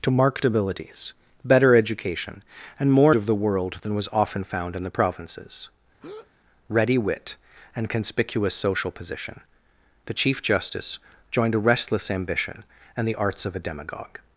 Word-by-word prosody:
To 130 - +2
marked 130 +1 +3
abilities, 105 -7 -1 0.3
better 130 -1 +8
education, 110 -2 0 0.4
and 140 -1 +3
more 145 +3 +8
of 110 - +1
the 110 -1 +1
world 95 -3 -1
than 105 0 -5
was 105 0 -2
often 105 -2 0
found 90 -1 -6
in 90 - -6
the 95 - -6
provinces, 90 -2 -3 1.0
ready 115 +3 +3
wit, 115 -6 -3 0.4
and 110 -2 -5
conspicuous 110 -2 -1
social 100 -2 0
position, - - -10 0.7
the - - -5
Chief 135 -1 +2
Justice - - -1 0.3
joined 115 -2 +2
a - - +3
restless 115 -1 +2
ambition 95 -2 -3 0.3
and 115 -1 -1
the 110 - -1
arts 100 -2 -1
of - - -5
a - - -4
demagogue. - - -10
110 Hz, 150 wpm, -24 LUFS, 100-120 Hz, 1.0 s, better